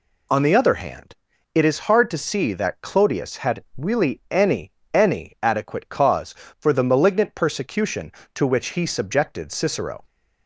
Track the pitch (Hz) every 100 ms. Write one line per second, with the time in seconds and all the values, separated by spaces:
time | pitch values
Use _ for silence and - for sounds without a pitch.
0 | _ _ _ 139 143 208 233 98 90 -
1 | - - _ _ _ 165 156 147 - 226
2 | 240 156 - 208 139 90 95 - - 196
3 | 202 101 - - 131 120 - - 160 240
4 | 156 - _ 170 202 113 80 _ _ 175
5 | 208 101 73 _ 113 107 - - - -
6 | 139 87 73 - - _ 151 131 127 127
7 | 185 190 202 - 160 - 127 - 214 -
8 | 78 - - - 139 123 - - 170 -
9 | 95 135 - - 76 - 156 - 82 50
10 | _ _ _ _